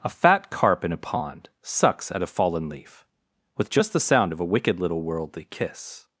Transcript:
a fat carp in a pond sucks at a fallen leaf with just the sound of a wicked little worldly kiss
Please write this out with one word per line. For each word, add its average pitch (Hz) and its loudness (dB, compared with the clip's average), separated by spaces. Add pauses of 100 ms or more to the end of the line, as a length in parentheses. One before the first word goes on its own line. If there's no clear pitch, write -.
a - -4
fat - 4
carp - 2
in 85 -2
a 80 -2
pond - -8 (120)
sucks - 0
at 92 -4
a 85 -4
fallen 85 -2
leaf - -16 (500)
with - -2
just - 2
the 165 2
sound 107 4
of 80 -8
a 87 -2
wicked 101 0
little 82 -2
worldly 80 -6
kiss - -10 (120)